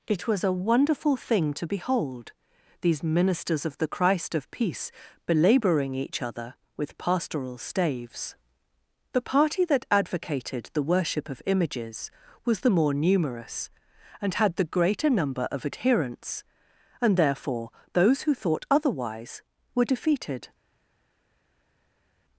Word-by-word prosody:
It 210 -2 -2
was 210 -5 +1
a 195 - +3
wonderful 265 - +3
thing 190 - 0
to 170 +4 -5
behold, 175 - -2 0.5
these 165 -3 +1
ministers 165 -1 +1
of 155 -3 -4
the 160 - 0
Christ 180 +2 +1
of 155 -4 -2
peace 220 -10 -3 0.4
belabouring 170 - +4
each 135 0 -4
other 120 +1 -7 0.2
with 150 - -5
pastoral 150 -8 -2
staves! 130 -8 -3 0.7
The 255 - +2
party 300 +8 +3
that 280 -6 +1
advocated 160 - -1
the 150 - +1
worship 165 -1 0
of 135 - -8
images 135 - -1 0.3
was 230 -4 +1
the 255 - +4
more 160 -8 +3
numerous 145 -6 0 0.5
and 200 -2 -1
had 210 -6 +2
the 180 -5 +1
greater 190 - +2
number 140 - +1
of 140 +1 -5
adherents, 150 - -1 0.6
and 225 -6 +4
therefore 135 -7 0 0.2
those 210 +10 +5
who 300 -2 +3
thought 170 - -2
otherwise 125 - 0 0.3
were 245 -1 +3
defeated. 255 - -1
175 Hz, 125 wpm, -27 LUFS, 140-220 Hz, 0.7 s, those